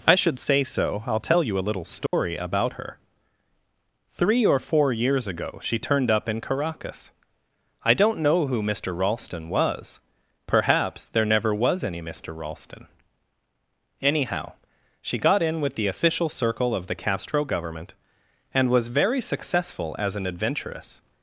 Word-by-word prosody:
"I -, -, +10 dB
should 170 Hz, -8 st, +2 dB
say 140 Hz, -1 st, +3 dB
so. 110 Hz, -5 st, -2 dB
I'll 110 Hz, -, 0 dB
tell 165 Hz, +10 st, +3 dB
you 100 Hz, -8 st, -1 dB
a 95 Hz, -, -3 dB
little 95 Hz, -5 st, -3 dB
story -, -, -2 dB
about -, -, -1 dB
her. -, -, -11 dB, 1.1 s
Three 225 Hz, +2 st, +3 dB
or 135 Hz, -, +5 dB
four 150 Hz, -1 st, +2 dB
years 125 Hz, +1 st, +1 dB
ago 85 Hz, -3 st, -6 dB
she 115 Hz, -, -1 dB
turned 140 Hz, -2 st, +1 dB
up 110 Hz, 0 st, +2 dB
in 110 Hz, 0 st, -2 dB
Caracas. 150 Hz, +6 st, -5 dB, 0.7 s
I -, -, +7 dB
don't 215 Hz, +1 st, +3 dB
know 155 Hz, +1 st, +3 dB
who 120 Hz, -5 st, -1 dB
Mister 105 Hz, -3 st, -2 dB
Ralston 95 Hz, -3 st, -2 dB
was -, -, -1 dB, 0.5 s
perhaps -, -, +2 dB
there 110 Hz, -, +2 dB
never 110 Hz, 0 st, +2 dB
was 125 Hz, -, +1 dB
any 85 Hz, -1 st, -4 dB
Mister 80 Hz, -1 st, -9 dB
Ralston. 80 Hz, -2 st, -10 dB, 1.1 s
Anyhow, 140 Hz, -2 st, 0 dB, 0.5 s
she -, -, -3 dB
got 200 Hz, -2 st, +4 dB
in 160 Hz, -1 st, 0 dB
with 140 Hz, -1 st, -1 dB
the 105 Hz, -2 st, 0 dB
official 165 Hz, -, +2 dB
circle 125 Hz, -3 st, 0 dB
of 90 Hz, -1 st, -5 dB
the 90 Hz, -, -3 dB
Castro 105 Hz, -, -1 dB
government 85 Hz, -, -5 dB, 0.6 s
and 130 Hz, -2 st, +3 dB
was 125 Hz, -2 st, +3 dB
very 195 Hz, -, +2 dB
successful 175 Hz, -, -2 dB
as 100 Hz, -1 st, -1 dB
an 100 Hz, -2 st, -4 dB
adventuress. 90 Hz, -1 st, -5 dB
115 Hz, 155 wpm, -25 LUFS, 100-150 Hz, 1.1 s, I